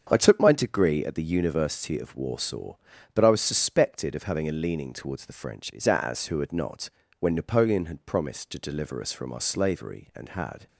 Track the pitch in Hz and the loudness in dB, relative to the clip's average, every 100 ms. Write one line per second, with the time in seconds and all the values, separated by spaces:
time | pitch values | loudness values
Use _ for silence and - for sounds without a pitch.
0 | - 120 - - 156 147 123 - 87 76 | 2 6 6 8 6 6 0 2 2 2
1 | - 76 80 90 85 76 76 - - 71 | -2 -6 0 0 2 0 -2 -4 -6 -6
2 | 64 65 65 60 - 58 50 - _ - | -6 -6 -6 -4 -6 -8 -12 -16 _ -20
3 | - - 110 110 - 113 - - 147 - | -4 6 6 6 0 -2 0 2 2 0
4 | 73 73 - 78 78 78 85 80 67 60 | -6 -6 -4 -2 -2 -2 -2 -2 -6 -10
5 | 69 69 - - 67 53 - - 117 80 | -8 -8 -10 -12 -12 -10 -14 -2 2 2
6 | 60 60 - 78 71 85 62 - - _ | 0 -6 -4 -4 -2 -4 -4 -8 -14 _
7 | _ _ 87 82 - 117 113 101 82 76 | _ _ 0 0 2 2 4 2 -2 -8
8 | - 95 73 - - 73 - 76 76 65 | -2 -2 -2 -8 -12 -10 -6 -6 -6 -6
9 | - - 64 60 - - 98 87 52 50 | -8 -8 -10 -6 -6 0 0 -2 -8 -14
10 | - - - 95 67 - - | -16 -16 -12 -8 -8 -10 -18